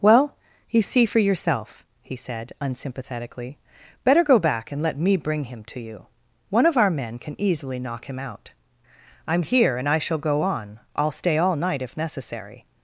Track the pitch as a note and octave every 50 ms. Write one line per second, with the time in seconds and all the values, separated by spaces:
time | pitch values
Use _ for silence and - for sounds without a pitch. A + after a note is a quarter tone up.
0 | F#3+ G#3 A3 B3 D4 D4 _ _ _ _ _ _ _ _ - A#3 G#3 - - B3+
1 | A#3+ A3 - A3+ G#3 G3 F#3+ - - E3+ C#3 A2+ G#2+ - - - _ _ _ _
2 | _ - C3 B2 - - A#2+ A2+ A#2 A#2 - _ C#3+ C3+ B2+ - - D3 - -
3 | B2+ - B2 A#2 A#2+ A#2+ - - A#2+ B2+ D3 _ _ _ _ - - - _ _
4 | _ B3 C#4 E4 D#4+ C#4+ C4+ G#3 D3+ D3+ A#2+ A2+ - - C#3+ C#3+ D#3 D#3+ C3 C#3
5 | E3 F#3+ G3 E3 - D#3 D#3 D3+ C#3+ A2 B2 A2+ G#2+ - - B2 A#2 A2+ A2 F#2+
6 | - _ _ _ _ _ _ _ _ _ F#3+ A3+ C4+ E4+ C#4+ C4 G#3+ F#3+ E3+ C#3+
7 | B2 A2+ A2+ A#2+ - D#3 - - G3+ G3+ E3+ - C#3+ C3 C3 B2+ B2+ B2 A#2 A2+
8 | - - C3 B2+ C3+ B2+ G#2 - _ - _ _ _ _ _ _ _ _ - _
9 | - - - _ _ - E3 F3+ E3 - B3 B3+ A3 D3 A#2+ B2 C3+ C#3+ D3+ D#3+
10 | - - E3 D3+ C#3 D#3 D3 D3 E3+ G3 E3+ A#2+ G#2 G#2 G#2+ A2 _ _ _ -
11 | D3 D3+ - - - F3+ D#3 D#3 E3+ F#3+ E3+ C#3+ D#3+ F#3 D#3+ B2+ C3 A#2+ - D3+
12 | D#3+ E3 - C#3 - - A#2+ A2 G2 G#2 G#2+ G#2 _ _ _ _